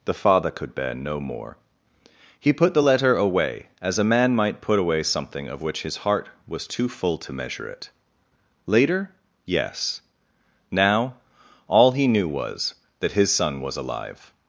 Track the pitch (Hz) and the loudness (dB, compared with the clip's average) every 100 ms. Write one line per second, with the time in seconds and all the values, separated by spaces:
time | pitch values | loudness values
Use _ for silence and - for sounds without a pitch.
0 | - 87 104 95 82 - 69 - 65 62 | -4 0 4 4 2 -6 -10 -6 -6 -6
1 | 69 76 67 58 55 - _ _ _ _ | -6 -6 -8 -10 -12 -16 _ _ _ _
2 | _ _ - _ 147 147 170 156 143 131 | _ _ -20 _ -2 2 2 4 4 4
3 | 131 104 101 90 71 57 - _ 92 92 | 4 2 2 2 0 -4 -16 _ -4 0
4 | 107 117 127 120 104 - - 104 87 80 | 2 4 4 2 0 -2 0 0 2 0
5 | 76 78 71 73 67 71 78 - 80 - | -2 -4 -6 -10 -10 -6 -6 -6 -8 -6
6 | 104 104 - _ - 82 - - 123 - | -2 -2 -4 _ -12 -10 -8 -4 -4 -2
7 | 90 78 - 65 64 - 53 50 - _ | -2 -2 -6 -10 -8 -10 -12 -14 -18 _
8 | _ _ _ _ _ _ - 110 139 185 | _ _ _ _ _ _ 2 4 4 0
9 | 196 _ _ _ - 85 53 - - - | -4 _ _ _ -2 -2 -2 -6 -10 -10
10 | _ _ _ _ _ _ _ 92 98 107 | _ _ _ _ _ _ _ 2 2 2
11 | 127 127 _ _ _ _ _ 104 127 131 | -2 -10 _ _ _ _ _ 6 6 6
12 | 135 110 87 71 57 50 - - _ _ | 2 2 0 -4 -6 -8 -10 -12 _ _
13 | 87 104 98 - 82 69 67 71 64 57 | -2 2 2 2 -2 -4 -8 -6 -8 -8
14 | 53 50 - _ | -10 -16 -20 _